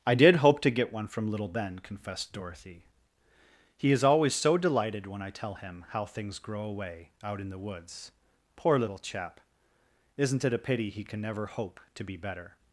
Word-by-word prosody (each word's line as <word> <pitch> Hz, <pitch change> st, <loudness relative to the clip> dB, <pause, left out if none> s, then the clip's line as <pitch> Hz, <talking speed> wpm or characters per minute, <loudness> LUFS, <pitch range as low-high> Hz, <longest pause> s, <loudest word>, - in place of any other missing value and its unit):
"I 120 Hz, -1 st, +5 dB
did 165 Hz, +7 st, +11 dB
hope 145 Hz, -1 st, +7 dB
to 140 Hz, -, +5 dB
get 120 Hz, 0 st, 0 dB
one 110 Hz, -1 st, -6 dB
from 110 Hz, -1 st, -4 dB
little 105 Hz, -1 st, -4 dB
Ben," 100 Hz, -5 st, -6 dB
confessed 100 Hz, 0 st, -9 dB
Dorothy. 90 Hz, -2 st, -13 dB, 0.9 s
"He 140 Hz, -, +3 dB
is 135 Hz, -1 st, +4 dB
always 140 Hz, 0 st, +6 dB
so 155 Hz, +3 st, +4 dB
delighted 110 Hz, -, 0 dB
when 100 Hz, 0 st, -10 dB
I 95 Hz, -, -8 dB
tell 100 Hz, 0 st, -9 dB
him 90 Hz, -2 st, -14 dB
how 105 Hz, -2 st, -4 dB
things 105 Hz, -1 st, -9 dB
grow 105 Hz, -1 st, -8 dB
away 95 Hz, -5 st, -9 dB
out 105 Hz, -1 st, -6 dB
in 95 Hz, -, -9 dB
the 95 Hz, -1 st, -11 dB
woods. 90 Hz, -4 st, -11 dB, 0.4 s
Poor 155 Hz, -5 st, +4 dB
little 105 Hz, -5 st, -3 dB
chap! -, -, -8 dB, 0.8 s
Isn't 135 Hz, -1 st, +1 dB
it 130 Hz, -, +2 dB
a 115 Hz, -, +1 dB
pity 120 Hz, -5 st, -1 dB
he 105 Hz, +1 st, -10 dB
can 105 Hz, +1 st, -9 dB
never 105 Hz, -1 st, -5 dB
hope -, -, -8 dB, 0.2 s
to -, -, -9 dB
be 95 Hz, -1 st, -10 dB
better?" 90 Hz, -1 st, -10 dB
105 Hz, 200 wpm, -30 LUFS, 95-125 Hz, 0.9 s, did